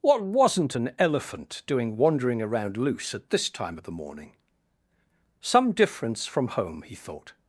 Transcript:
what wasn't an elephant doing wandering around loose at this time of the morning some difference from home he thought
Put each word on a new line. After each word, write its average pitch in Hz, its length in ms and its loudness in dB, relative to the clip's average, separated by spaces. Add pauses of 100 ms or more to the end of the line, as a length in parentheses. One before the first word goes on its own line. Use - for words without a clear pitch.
what 277 220 4
wasn't 196 540 2
an 120 220 -2
elephant - 680 0
doing 117 320 -2
wandering 123 440 2
around 107 360 -4
loose - 360 -4
at - 160 -14
this - 200 0
time 85 280 -8
of 80 80 -18
the 92 80 -14
morning 76 440 -14 (1040)
some 247 320 4
difference 180 540 0
from 127 240 0
home 85 320 -6
he - 140 -16
thought - 360 -16 (180)